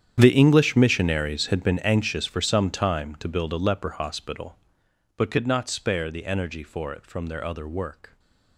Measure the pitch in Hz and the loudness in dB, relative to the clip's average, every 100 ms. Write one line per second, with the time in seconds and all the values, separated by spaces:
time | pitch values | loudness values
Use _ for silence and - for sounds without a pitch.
0 | _ - 123 135 147 151 147 120 123 - | _ 6 8 8 8 6 4 4 4 4
1 | 85 78 76 73 - 92 92 90 107 107 | 0 0 -2 -6 -4 -2 0 0 0 0
2 | 101 80 - 90 - 107 98 - 98 80 | 0 -6 -6 -6 -2 0 0 -2 -2 -2
3 | 73 76 87 85 80 85 98 95 82 - | -6 -10 -6 -4 -4 -2 -2 -2 -8 -8
4 | 76 - - - 85 - _ _ _ _ | -8 -8 -12 -12 -14 -18 _ _ _ _
5 | _ _ 113 131 120 127 - - - 90 | _ _ -2 0 0 -2 -4 -6 -4 -4
6 | 80 82 82 98 87 80 73 85 76 73 | -4 -8 -4 -4 -4 -8 -12 -10 -8 -10
7 | _ 92 85 80 85 80 78 87 82 - | _ -10 -8 -6 -8 -8 -8 -8 -8 -12
8 | - _ _ _ _ | -20 _ _ _ _